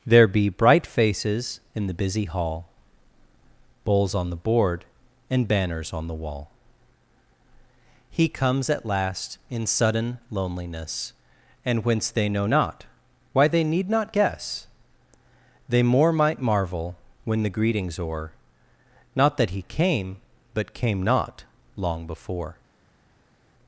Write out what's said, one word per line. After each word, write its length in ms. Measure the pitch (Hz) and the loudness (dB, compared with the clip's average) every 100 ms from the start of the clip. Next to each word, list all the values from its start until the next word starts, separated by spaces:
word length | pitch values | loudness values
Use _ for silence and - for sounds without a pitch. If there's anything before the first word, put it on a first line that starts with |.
There 220 | 117 117 110 | 8 8 8
be 220 | 104 101 | 6 0
bright 380 | - 117 160 - | 4 6 6 4
faces 720 | - 110 98 107 107 123 - _ | 2 2 2 -2 -4 -6 -14 _
in 100 | 113 | -6
the 80 | 101 | -4
busy 320 | 87 95 98 | -2 -2 -2
hall, 420 | 95 92 82 80 - _ _ _ _ _ _ _ _ _ _ _ | -4 -4 -4 -6 -12 _ _ _ _ _ _ _ _ _ _ _
Bowls 320 | - 101 98 | 0 2 2
on 160 | 98 90 | -2 -4
the 40 | |
board, 500 | 85 113 117 95 85 - _ _ _ _ | -4 0 2 2 -2 -8 _ _ _ _
and 180 | 127 110 | -2 2
banners 460 | 104 90 82 80 | 0 0 -4 -6
on 140 | 80 82 | -6 -6
the 120 | 80 | -8
wall; 320 | 78 71 73 _ _ _ _ _ _ _ _ _ _ - _ _ _ _ _ | -8 -10 -14 _ _ _ _ _ _ _ _ _ _ -20 _ _ _ _ _
"He 180 | - 160 | 0 0
comes 400 | - 131 135 127 | 0 -2 0 -2
at 180 | - | -4
last 520 | 107 98 95 92 - - _ | -2 -2 -2 -6 -12 -16 _
in 160 | 120 110 | -6 -4
sudden 500 | - 110 113 117 120 _ | 0 2 2 -4 -8 _
loneliness, 840 | 104 92 90 87 80 80 - - _ _ _ _ _ | -4 -4 -4 -8 -8 -8 -10 -12 _ _ _ _ _
And 220 | 123 117 | -4 -2
whence 240 | 110 113 - | 0 -2 -2
they 200 | - 104 | -2 0
know 180 | 101 | 0
not, 400 | 101 147 92 - - _ _ _ _ | 0 0 0 -6 -20 _ _ _ _
why 160 | 131 151 | 2 2
they 160 | 170 | 2
need 260 | 156 165 190 | 0 -2 -2
not 240 | 220 208 | -2 -2
guess; 560 | 202 175 82 - - - _ _ _ _ _ _ _ _ _ - | 0 0 -2 -12 -14 -16 _ _ _ _ _ _ _ _ _ -2
They 120 | 120 | 2
more 300 | 120 127 165 | 4 4 4
might 300 | 160 151 160 | 4 0 0
marvel, 560 | 123 104 92 87 87 87 - _ | 0 0 0 -4 -6 -10 -20 _
when 200 | - 110 | -2 0
the 60 | 107 | 0
greeting's 480 | 98 113 107 92 82 | 0 0 0 -4 -6
o'er, 360 | 82 80 78 - _ _ _ _ _ _ _ - | -6 -6 -8 -14 _ _ _ _ _ _ _ 2
Not 220 | 143 - | 2 2
that 140 | 107 | -2
he 100 | 95 | -2
came, 560 | - - 180 131 95 95 _ _ _ | -6 -2 0 0 -4 -10 _ _ _
but 200 | 110 104 | -6 -6
came 300 | - 120 98 | -2 -2 0
not 420 | 95 123 - - - _ _ - | 2 0 -2 -10 -20 _ _ -6
long 300 | 90 82 82 | -4 -4 -8
before." 500 | 80 - 90 78 - _ _ _ _ _ _ _ _ _ _ | -10 -8 -6 -8 -12 _ _ _ _ _ _ _ _ _ _